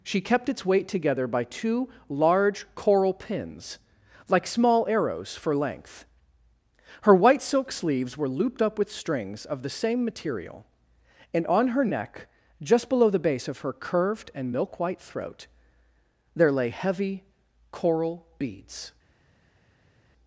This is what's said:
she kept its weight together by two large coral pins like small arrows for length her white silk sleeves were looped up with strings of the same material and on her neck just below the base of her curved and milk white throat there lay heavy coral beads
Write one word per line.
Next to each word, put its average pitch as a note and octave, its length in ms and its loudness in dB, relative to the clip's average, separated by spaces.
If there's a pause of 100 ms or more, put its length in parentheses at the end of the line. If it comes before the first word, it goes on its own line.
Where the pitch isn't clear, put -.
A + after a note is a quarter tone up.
she - 180 -2
kept A#3+ 280 0
its - 160 -6
weight F#3+ 220 2
together C#3+ 400 0
by A#2+ 160 0
two A#3 460 -4 (200)
large F3+ 560 2 (100)
coral F#3+ 380 2
pins E2+ 640 -10 (520)
like - 180 4
small A#3 400 2
arrows C3 480 -2
for D#3 200 -2
length B2+ 500 -6 (1000)
her G#3 120 10
white A#3 260 6
silk C4+ 300 -2
sleeves C3 460 -2
were D3 120 -2
looped D3+ 320 -2
up G#3+ 160 0
with G#3 140 -2
strings A2 540 -6
of C3+ 180 -8
the C#3 60 -6
same A#3 360 -2
material A2+ 600 -8 (680)
and E3 140 0
on G#3+ 220 2
her C4 160 0
neck C3 420 -6 (340)
just G#3 280 2
below A#3+ 200 4
the F#3+ 100 2
base D3 280 0
of C#3 120 -8
her C3+ 140 -6
curved F#3+ 600 -2
and B2+ 220 -6
milk D3+ 260 -4
white F3 220 -4
throat - 460 -12 (880)
there D#3 160 6
lay C3 180 0
heavy F#3+ 560 -4 (460)
coral E3 560 -2 (100)
beads - 560 -10 (1300)